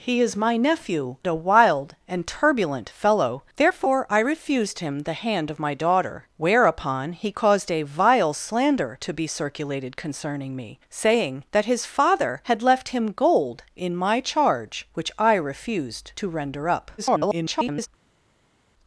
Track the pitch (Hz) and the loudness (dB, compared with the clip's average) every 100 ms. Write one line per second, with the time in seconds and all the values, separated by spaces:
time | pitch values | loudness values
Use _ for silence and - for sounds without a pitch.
0 | - 247 233 190 226 233 269 320 - 160 | 0 0 0 0 0 2 2 0 -2 -4
1 | 127 131 185 160 170 214 226 143 156 - | -4 -6 -4 -2 4 6 6 4 -4 -16
2 | - 185 170 - 302 262 170 135 98 - | -8 -6 -6 2 2 4 0 -2 -8 -2
3 | 208 214 127 127 _ - 320 - 277 269 | 2 4 2 -2 _ 2 2 2 0 0
4 | - 208 240 311 - 269 202 - 160 139 | 2 0 2 -2 -2 0 0 -4 -6 -6
5 | 147 160 233 202 151 151 151 139 165 185 | -6 -6 -4 -2 -4 -4 -4 -2 2 2
6 | 135 85 _ - 160 233 196 156 151 131 | 0 -10 _ -4 2 6 4 2 -4 -4
7 | 143 175 208 - 214 202 - 165 143 147 | -6 -6 -8 0 2 2 0 -4 -4 2
8 | 208 254 160 147 - 226 285 262 131 117 | 4 4 2 -2 -4 0 0 0 -2 -6
9 | - 156 160 - 147 - 143 139 131 - | -8 -6 -6 -4 -6 -6 -6 -6 -6 -10
10 | 156 135 151 143 135 131 110 123 _ - | -10 -8 -6 -6 -8 -10 -12 -18 _ -2
11 | 220 233 156 131 - 208 208 240 - - | 2 2 0 -6 -2 -2 0 -2 -2 0
12 | 302 381 135 127 - 226 247 254 - 254 | 2 2 0 -4 -2 0 4 2 0 -4
13 | 220 - 302 294 131 117 - - 180 175 | -4 0 2 2 0 -8 -18 -8 -6 -2
14 | 185 233 262 311 269 127 110 - - - | 0 0 0 2 2 2 -4 -14 -10 -8
15 | 160 - 220 208 139 139 - 208 127 - | -8 0 2 2 0 -8 -4 -4 -4 -10
16 | - - 196 160 143 143 160 160 - - | -16 -8 -6 -4 -6 -4 -2 -2 -4 -6
17 | 214 190 180 170 160 - 247 147 - _ | 0 2 2 0 -2 -2 -2 -4 -8 _
18 | _ _ _ _ _ _ _ _ | _ _ _ _ _ _ _ _